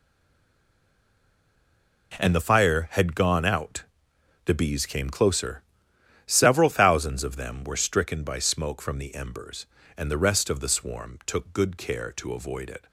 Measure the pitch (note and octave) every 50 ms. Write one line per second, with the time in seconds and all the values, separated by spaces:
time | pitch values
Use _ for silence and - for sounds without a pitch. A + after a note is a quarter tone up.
0 | _ _ _ _ _ _ _ _ _ _ _ _ _ _ _ _ _ _ _ _
1 | _ _ _ _ _ _ _ _ _ _ _ _ _ _ _ _ _ _ _ _
2 | _ _ - - - F#2 F2 E2 - - A2 A2 G#2 F2 D#2 D#2+ E2 - - -
3 | F#2+ E2+ D#2+ - F#2+ F2+ F2+ E2+ D#2+ G2 G#2 D#2 D#2+ - _ - - _ _ _
4 | _ _ _ _ _ _ _ _ _ - E2+ D2 D#2+ D2 C#2+ C#2 - - - D2
5 | C2+ C#2 C#2 - A#2 G2 F2+ - - B1+ A#1+ - _ _ _ _ _ _ _ _
6 | _ _ _ _ _ - - - - A#2+ B2+ D#3 E3 C#3+ - - G#2 F#2 E2+ D#2
7 | C#2+ D2+ C2+ B1+ C2+ C2+ C2 C2+ B1+ A#1 B1 C2 C2+ C#2+ C#2 - - - - G2
8 | E2 - - D#2+ D2 C#2+ C2 B1+ - - - - D#2 D2 C#2+ - - - C#2+ C#2
9 | C#2 C#2 - C#2 C#2+ B1 A#1+ - - - - - - _ _ _ - - _ -
10 | E2 D2 D2+ D2+ F#2 G2+ G#2 - - - E2 C2+ C2 C2+ - - - B1 A#1 A#1
11 | A#1 A#1+ B1 - - - - F2+ - - - G2+ G2 F#2+ F2 - - - B1+ A#1
12 | A#1 A1+ - - - B1 B1 A#1+ C2 C2+ B1+ C2+ B1+ - - - _ _